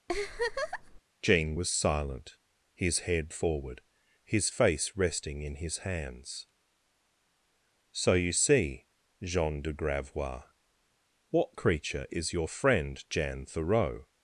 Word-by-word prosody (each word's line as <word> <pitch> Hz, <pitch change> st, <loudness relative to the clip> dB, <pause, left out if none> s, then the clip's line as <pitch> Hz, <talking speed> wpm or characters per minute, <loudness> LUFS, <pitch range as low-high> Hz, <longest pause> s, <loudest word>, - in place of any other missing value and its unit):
Jean 80 Hz, -2 st, +5 dB
was 90 Hz, +3 st, -1 dB
silent, 70 Hz, -7 st, 0 dB, 0.4 s
his 85 Hz, -3 st, +2 dB
head 85 Hz, -2 st, -2 dB
forward, 70 Hz, -7 st, -3 dB, 0.4 s
his -, -, +2 dB
face -, -, +3 dB
resting 75 Hz, -1 st, -1 dB
in 75 Hz, -1 st, -8 dB
his 85 Hz, +2 st, -4 dB
hands. 70 Hz, -9 st, -7 dB, 1.5 s
"So -, -, +3 dB
you 90 Hz, -1 st, +3 dB
see, 85 Hz, -, +4 dB, 0.4 s
Jean 80 Hz, -5 st, -1 dB
de 80 Hz, -, -4 dB
Gravois, 70 Hz, -3 st, -4 dB, 0.9 s
what -, -, +1 dB
creature -, -, 0 dB
is 85 Hz, 0 st, -3 dB
your 80 Hz, -2 st, -1 dB
friend 70 Hz, -2 st, +2 dB
Jan 65 Hz, -2 st, -2 dB
Thoreau!" 90 Hz, -, 0 dB
75 Hz, 105 wpm, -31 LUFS, 70-85 Hz, 1.5 s, Jean